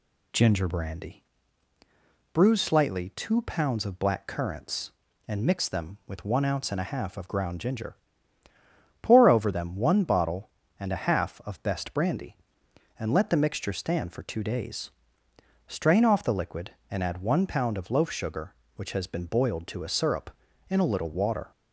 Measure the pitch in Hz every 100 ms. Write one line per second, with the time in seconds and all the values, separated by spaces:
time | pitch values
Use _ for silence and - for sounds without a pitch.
0 | _ _ _ - 117 98 92 87 80 90
1 | 92 - _ _ _ _ _ _ _ _
2 | _ _ _ - 202 220 - 156 139 92
3 | 90 - - 226 - - 147 113 101 92
4 | 98 95 - - 117 80 - - - _
5 | _ _ - 104 120 185 - 90 80 104
6 | - 98 101 123 139 139 - 95 95 135
7 | 95 - 90 98 92 87 120 123 92 -
8 | _ _ _ _ _ _ _ _ _ _
9 | - 247 226 113 104 90 87 92 127 208
10 | - 95 82 90 - _ _ _ 98 92
11 | - 143 87 - - 98 104 90 - -
12 | 180 120 - - _ _ _ - _ -
13 | 110 151 208 151 147 - - 92 - 170
14 | 87 - - 110 107 123 - - - _
15 | _ _ _ _ _ _ _ - 156 196
16 | 233 202 - 98 90 82 87 _ _ 101
17 | 92 87 98 151 190 147 120 98 90 127
18 | 165 - 82 78 78 _ _ - 98 98
19 | 95 87 87 117 127 85 82 90 80 -
20 | 160 90 - - _ _ _ 190 170 98
21 | 82 82 104 113 - _ _